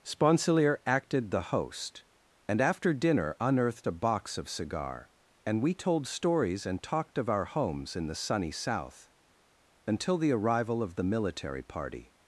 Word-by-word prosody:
Sponsilier 155 -1 +5
acted 130 -3 +1
the - - +1
host, - - -4 0.4
and 105 +2 +1
after 185 -1 +3
dinner 155 +3 +2
unearthed 120 -1 +2
a - - +1
box 105 +5 -1
of - - -7
cigar, 65 -2 -6 0.3
and 110 +1 +1
we 160 +7 +3
told 170 -7 0
stories 155 - +1
and 90 -1 -3
talked 155 -1 -3
of 135 - 0
our 100 -2 +2
homes 70 -1 -3
in 85 -4 -3
the 80 - -6
sunny - - -1
South - - -5 0.8
until 110 - +1
the 160 -3 +3
arrival 115 0 +2
of 90 -6 -7
the 95 - -2
military 90 - -2
party. - - -9
115 Hz, 155 wpm, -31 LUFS, 100-155 Hz, 0.8 s, Sponsilier